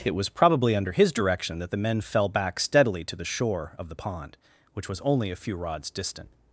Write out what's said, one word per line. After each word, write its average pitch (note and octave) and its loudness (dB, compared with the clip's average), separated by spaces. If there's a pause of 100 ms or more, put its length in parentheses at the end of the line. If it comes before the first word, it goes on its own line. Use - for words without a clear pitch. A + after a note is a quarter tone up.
It F#2+ 0
was G2 -2
probably B2+ 4
under F#2+ 0
his F#3 6
direction F2+ 0
that F2 -6
the - -2
men A2 0
fell G2+ 2
back G2 -2
steadily A2+ 4
to - -10
the E2+ -10
shore F#2 -2
of E2+ -8
the D#2+ -12
pond, E2 -8 (360)
which - -8
was G2 -6
only B2+ 2
a F2 -4
few G2+ -6
rods D#2+ -6
distant. - -8 (240)